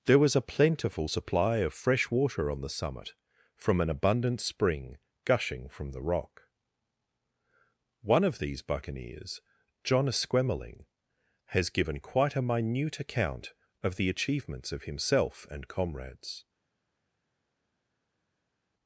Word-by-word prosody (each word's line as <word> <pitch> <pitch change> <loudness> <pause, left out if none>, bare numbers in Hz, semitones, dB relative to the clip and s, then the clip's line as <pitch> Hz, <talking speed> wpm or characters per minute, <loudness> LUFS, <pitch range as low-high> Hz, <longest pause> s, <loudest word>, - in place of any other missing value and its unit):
There 135 +2 +9
was 145 -2 +6
a 140 - +6
plentiful 115 - +2
supply 115 +8 +1
of - - 0
fresh 130 0 +2
water 120 - +1
on 70 -1 -5
the 70 - -7
summit, 65 -3 -6 0.4
from 90 - +2
an 85 -1 +1
abundant 110 - +1
spring 65 -5 -1 0.3
gushing 65 +1 +1
from 75 -1 -10
the 65 -1 -11
rock. 85 +3 -4 1.5
One - - +5
of - - +1
these 70 -2 -5
buccaneers, 65 -4 -7 0.4
John 130 +1 +3
Esquemeling, 130 +1 0 0.6
has 90 -1 +1
given 80 -5 -1
quite 135 - +1
a 135 - +2
minute 120 +5 -1
account 110 - -3 0.3
of 95 -1 -2
the 95 -1 +1
achievements 95 - -2
of - - -7
himself 70 0 +1
and 70 -3 -11
comrades. 70 -9 -6
95 Hz, 120 wpm, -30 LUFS, -, 1.5 s, There